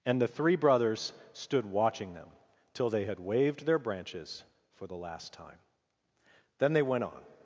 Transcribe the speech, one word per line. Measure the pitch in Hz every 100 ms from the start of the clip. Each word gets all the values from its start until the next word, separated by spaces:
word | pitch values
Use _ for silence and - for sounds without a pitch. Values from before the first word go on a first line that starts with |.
And | 131 127
the | 117
three | - 160
brothers | 175 147 123 117 110 - - -
stood | - - 139
watching | 107 98 110 - 98
them | 87 76 - _ _ _
till | - 120
they | 107
had | 101 92
waved | 90 117 143 143
their | 143 160
branches | 117 95 87 90 78 - - _ _
for | _ 95
the | 90
last | 87 82 -
time. | - 78 - _ _ _ _ _ _ _ _ _ _
Then | 143
they | 156
went | 135 123
on. | 95 67 - -